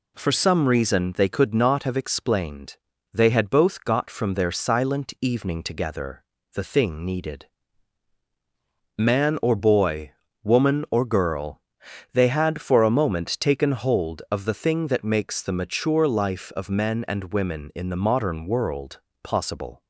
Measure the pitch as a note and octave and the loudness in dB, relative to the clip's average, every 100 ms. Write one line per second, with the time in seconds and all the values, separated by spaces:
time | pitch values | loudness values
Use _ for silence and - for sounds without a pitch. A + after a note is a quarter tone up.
0 | _ - - - G3 F3 C3+ A#2+ A2+ F#2+ | _ -4 -2 2 2 4 4 2 2 0
1 | F2+ F2+ G2 - B2+ A2 A#2+ C#3 C3+ B2+ | 0 0 0 2 2 4 2 2 -2 -4
2 | - - - G#2 D#2+ C#2+ C#2 - _ _ | -6 -6 0 0 -2 -10 -16 -20 _ _
3 | _ - A2+ B2 G2+ C#3 F3+ - - A2+ | _ 2 4 4 2 4 4 0 -2 -2
4 | - - G#2 F#2+ F2 - - A#2 C3+ C#3+ | -2 -4 -2 0 -2 -2 -2 0 0 -2
5 | C#3 - B2+ A#2+ F#2+ E2 - D#2+ E2 D2 | -6 -4 -4 -2 -4 -6 -8 -6 -6 -6
6 | C#2 C2+ _ _ _ - - C#3+ G#2 D#2 | -10 -10 _ _ _ -10 -2 0 0 -4
7 | F2+ F#2 E2 C#2 - _ _ _ _ _ | -6 -6 -6 -12 -16 _ _ _ _ _
8 | _ _ _ _ _ _ _ _ _ - | _ _ _ _ _ _ _ _ _ 0
9 | A2+ B2+ D3 D#3 B2 G#2 G#2+ G#2 F2+ D#2 | 2 2 2 0 0 2 4 4 4 -2
10 | D2 _ _ _ G#2 B2 C#3 D3 D3 A#2 | -10 _ _ _ 2 4 4 0 0 -2
11 | B2 G#2 F2 D2+ D2 C#2 _ _ - - | 2 0 0 -2 -6 -12 _ _ -20 -20
12 | - B2 B2 C#3+ D#3+ D#3 - A#2+ A2 B2 | -4 2 2 2 -2 -2 2 4 6 4
13 | D3+ F2 E2+ - D3 C#3 C#3+ B2 B2+ A2 | 2 0 -4 -2 0 2 0 0 0 0
14 | D#2+ E2 - G2+ G2 G2+ D#3+ D#3+ D#3+ C3 | -2 -8 -6 -4 -4 -2 -2 -2 -2 -2
15 | G#2+ A2 G2 - - F#2 F2+ - D#3 D#3 | 0 0 -2 -8 -4 -4 -4 -4 0 2
16 | D#3 A2 G2+ F#2 - - G2+ G2 G#2+ A2 | 2 2 0 -4 -8 -10 -4 -2 0 -2
17 | - G2+ F#2 G2+ F#2 D#2+ D2 - F#2 F2+ | -4 -6 -2 -2 -2 -4 -8 -8 -4 0
18 | G#2 B2+ G#2 D#2+ E2 A#2+ G2+ C#2+ C#2 - | 0 2 0 -4 -4 -2 -2 -6 -10 -16
19 | _ _ - G2 - D2 B1+ A#1 | _ _ -4 -4 -4 -8 -10 -12